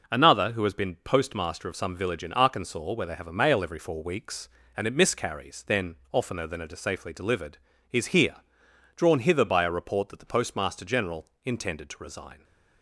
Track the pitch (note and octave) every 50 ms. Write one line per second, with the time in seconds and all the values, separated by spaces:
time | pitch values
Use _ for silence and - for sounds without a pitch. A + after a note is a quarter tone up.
0 | _ _ A#2 A#2 D3+ E3 C3+ G2+ F#2 A2 A#2+ A2+ G#2 G#2 G2 - G2+ F#2 E2+ _
1 | _ - - C3+ C#3 - - G#2 F2 E2 E2 - - F#2 E2+ - G#2 F#2+ F2+ F2
2 | F#2+ F2+ F2 D#2+ F2+ E2 - A#2+ C3 C3 - G#2 F2+ - - E2 D#2 F2 A#2 A2+
3 | F#2+ E2 E2 - E2+ E2 E2 G2+ B2+ D#3 C#3 G#2 F2+ E2 E2 - - - E2 D#2+
4 | D#2+ F2 F2+ - _ - - - - - _ _ _ _ _ - G#2 A2+ B2+ D3
5 | F#3+ F#3 - - - F2 D#2 D2 C#2 - - - - - G#2+ G2+ F#2 E2+ E2 _
6 | _ _ - C3 - - G2 E2+ E2 D#2 E2+ E2+ E2 D#2+ F2+ - - G#2 F#2+ -
7 | - F2 E2 - F#2 G#2+ B2 G2 D2+ D2+ - _ _ _ _ _ _ _ - B2
8 | A2 - - F3+ C3 - - - _ _ _ _ _ _ _ _ _ _ _ -
9 | F3 E3+ D#3+ C3+ A2 E3+ F3 C#3+ A#2 F2+ G2 F2 F2 F2 E2+ F2 - - G#2+ G2+
10 | G2+ - - - - _ - A#2+ A#2+ - _ A2 G2 F2+ - - G2+ F2+ A#2+ B2
11 | G#2 F2 E2+ D#2+ - _ _ _ _ B2+ B2 A2+ - G2 E2 D2+ D2 - - -
12 | D#2+ D2+ - - C#2+ C2+ C2+ - _ _ _ _ _ _ _ _